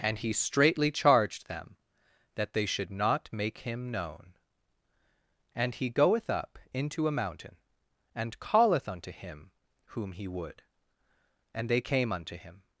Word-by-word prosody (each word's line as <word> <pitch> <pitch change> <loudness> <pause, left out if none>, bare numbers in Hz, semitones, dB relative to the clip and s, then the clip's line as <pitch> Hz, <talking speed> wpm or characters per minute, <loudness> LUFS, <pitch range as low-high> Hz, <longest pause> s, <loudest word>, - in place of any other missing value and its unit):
And 110 0 +1
he 110 +1 -2
straitly 150 +6 +4
charged 130 - +4
them - - -10 0.6
that 105 - -4
they 105 - +1
should 100 -1 -2
not 100 +2 0
make 110 0 -4
him 125 +1 -6
known. 90 -3 -7 1.2
And 120 0 -1
he 130 - -2
goeth 150 - +4
up - - -4 0.2
into 150 +4 -1
a - - 0
mountain, 110 - -5 0.6
and 115 0 -6
calleth 215 - +4
unto 90 -2 -9
him 75 -1 -14 0.3
whom 100 -5 -8
he 95 +2 -9
would: 90 -3 -9 0.9
and 115 +1 -5
they 120 +1 +3
came 125 -2 0
unto 85 -3 -6
him. 90 +1 -17
115 Hz, 145 wpm, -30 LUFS, 95-130 Hz, 1.2 s, straitly